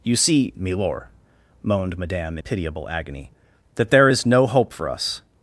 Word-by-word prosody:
"You 120 - 0
see, 140 +3 +4
milor," 95 +2 -5 0.5
moaned 95 -4 -3
Madame 85 -2 -6
pitiable 80 -2 -7
agony, 70 -5 -9 0.4
"that 120 - -2
there 135 -1 +8
is 130 -2 +3
no 125 +2 +5
hope 125 - +1
for - - -8
us." - - -4
95 Hz, 155 wpm, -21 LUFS, 80-120 Hz, 0.5 s, there